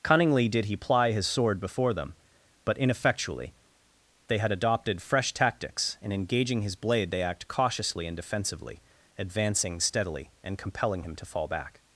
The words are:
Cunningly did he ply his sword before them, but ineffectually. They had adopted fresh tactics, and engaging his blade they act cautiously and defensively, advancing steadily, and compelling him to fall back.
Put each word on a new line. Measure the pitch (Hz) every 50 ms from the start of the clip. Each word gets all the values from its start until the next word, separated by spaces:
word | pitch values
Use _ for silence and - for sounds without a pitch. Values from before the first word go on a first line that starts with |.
| -
Cunningly | - 156 165 170 160 143 127 120 110
did | 107 117 104
he | 107 104
ply | - - - 135 123 120 117
his | 110 107 92
sword | - - 135 120 110 101 90
before | 98 92 - - 127 123 107
them, | 82 73 71 - _ _ _ _ _ _ _ _ _ _
but | 113 110
ineffectually. | - 135 127 120 - - 135 120 - - - 76 62 62 - - _ _ _ _ _ _ _ _ _ _ _ _ _ _
They | - 117
had | 104 110 107
adopted | 101 92 113 113 113 117 - 113 98 85
fresh | - - 139 135 - - -
tactics, | - 139 120 - - - - - - - - - -
and | - 107 98
engaging | 98 95 87 120 120 131 120 127 113
his | 104 101 92
blade | - - 110 120 113 98 87
they | 92 92
act | 90 87 87 - -
cautiously | - - - 131 120 - - 107 - - 90 85
and | 82 85
defensively, | 85 - - - 104 101 - - - - 57 - - _ _ _ _ _ _ _
advancing | - 101 92 87 107 107 107 104 - - 92 85 85
steadily, | - - - 117 98 90 78 69 69 - _ _ -
and | 92 98
compelling | - - 95 - - - 110 98 90
him | 80 80 80
to | - -
fall | - - 87 78
back. | 76 82 80 78 - - - _ _ _